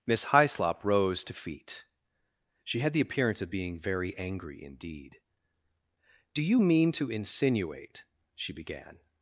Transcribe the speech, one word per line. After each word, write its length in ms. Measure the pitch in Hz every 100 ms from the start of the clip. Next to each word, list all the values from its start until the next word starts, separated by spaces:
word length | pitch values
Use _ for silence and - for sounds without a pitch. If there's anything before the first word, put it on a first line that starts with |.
Miss 200 | - 113
Hyslop 580 | - 143 147 - 87 -
rose 400 | 101 101 95 90
to 80 | -
feet. 520 | - 90 73 - - _ _ _ _ _ _ _ _
She 160 | - -
had 140 | 147
the 80 | 151
appearance 400 | 127 - 120 101
of 100 | 90
being 280 | 98 90 85
very 380 | 98 92 90 -
angry 460 | 92 95 82 69
indeed. 580 | 71 65 85 76 67 - _ _ _ _ _ _ _ _ _ _ _
"Do 80 | -
you 180 | 156 247
mean 340 | 185 160 165
to 180 | - 131
insinuate" 960 | 107 104 - 139 117 85 69 - - _ _ _
she 180 | - -
began. 480 | 82 80 73 73 - _ _